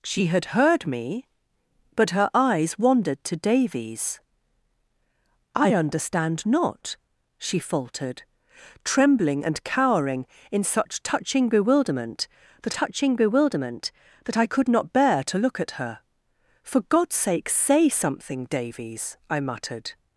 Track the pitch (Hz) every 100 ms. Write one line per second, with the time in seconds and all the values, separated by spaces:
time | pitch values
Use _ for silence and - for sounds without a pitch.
0 | - - 175 175 - 208 294 339 156 123
1 | 117 220 - _ _ _ _ _ _ -
2 | 220 190 202 240 262 180 160 - 247 254
3 | 175 139 - 165 202 254 233 127 113 113
4 | - - _ _ _ _ _ _ _ _
5 | _ _ _ _ _ - 294 208 156 156
6 | - 180 160 160 214 294 339 - - -
7 | _ _ _ _ - 180 - 156 120 -
8 | 131 127 - _ _ - - - - -
9 | 285 262 156 143 160 151 - - 262 202
10 | 135 131 131 - - 202 196 - - -
11 | - 294 - 269 247 214 202 285 254 131
12 | 117 - - _ - _ - - - -
13 | 277 240 220 254 294 151 127 120 - _
14 | _ _ - 226 226 - 254 233 156 254
15 | 277 151 - 185 254 - 165 - 123 113
16 | _ _ _ _ _ _ - 262 - 320
17 | 349 - - 170 - - - 285 320 -
18 | 123 - - 131 123 139 120 113 113 113
19 | - - _ 151 139 117 - 117 - -
20 | _